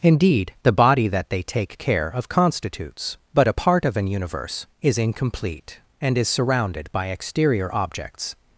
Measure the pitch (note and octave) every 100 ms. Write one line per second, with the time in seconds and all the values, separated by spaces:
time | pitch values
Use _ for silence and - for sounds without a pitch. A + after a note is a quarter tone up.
0 | E3+ D#3 F#3 B2+ - - B2+ G#2 B2 C3+
1 | A2 F#2 - F#2+ - A#2+ G2 - - F#2+
2 | D#2 B2 - - F3+ - G2 - D#2+ -
3 | - - _ C#3 A2+ - - F3+ C#3+ G#2+
4 | G2 G2 F2+ D2 A#1+ - - _ D3 A#2
5 | A2+ A2+ B2+ - G2 D2+ - - _ _
6 | C#3 B2 A2+ - B2+ B2+ G#2 D#2 D2+ G2
7 | F#2+ F#2 - - D#3 A2+ F#2 A2 F2+ -
8 | - - - - _